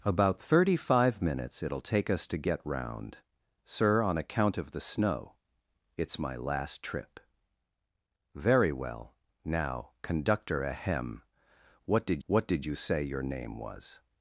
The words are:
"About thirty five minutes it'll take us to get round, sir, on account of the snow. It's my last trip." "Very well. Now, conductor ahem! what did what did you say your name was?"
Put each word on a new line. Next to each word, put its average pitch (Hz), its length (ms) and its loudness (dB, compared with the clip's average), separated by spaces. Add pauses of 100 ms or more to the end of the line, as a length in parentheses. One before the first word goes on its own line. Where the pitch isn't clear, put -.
"About 98 380 2
thirty 175 360 4
five 123 440 4
minutes 65 400 -2
it'll 69 200 -2
take - 280 0
us 92 180 0
to 90 100 -2
get 82 280 0
round, 58 520 -4 (460)
sir, 110 380 2
on 92 160 2
account 104 400 2
of 80 140 -6
the - 80 -6
snow. - 560 -2 (600)
It's - 220 -2
my 65 180 -4
last 69 460 -4
trip." - 380 -8 (1120)
"Very 101 380 4
well. 58 420 -8 (320)
Now, 73 460 -2 (100)
conductor 80 640 0
ahem! 65 580 -4 (640)
what 107 220 2
did 80 180 0
what 107 220 2
did 76 180 0
you 76 80 -2
say 73 300 -2
your 67 180 -4
name 64 340 -6
was?" - 440 -12 (200)